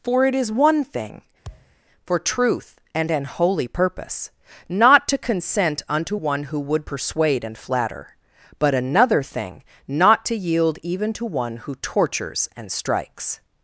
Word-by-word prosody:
For 255 +2 +3
it 265 - +2
is 260 -4 0
one 295 +5 +4
thing, 110 - -9 0.8
for 175 -1 +1
truth 245 +8 -1
and 160 +1 -1
an 145 -3 -1
holy 175 0 0
purpose, 180 +7 -3 0.4
not 240 +10 +7
to 275 - +2
consent 180 - -1
unto 165 +7 -2
one 145 -7 -2
who 150 +1 -5
would 150 +2 -2
persuade 140 -2 -1
and 110 0 -9
flatter, 120 0 -4 0.4
but 145 -2 +3
another 145 - +4
thing 90 -8 -8 0.2
not 180 +10 +5
to 230 - 0
yield 165 -4 0
even 195 +6 -3
to 235 - -6
one 120 - -4
who 135 +3 -9
tortures - - -1
and - - -12
strikes. - - -3
165 Hz, 150 wpm, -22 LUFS, 140-220 Hz, 0.8 s, not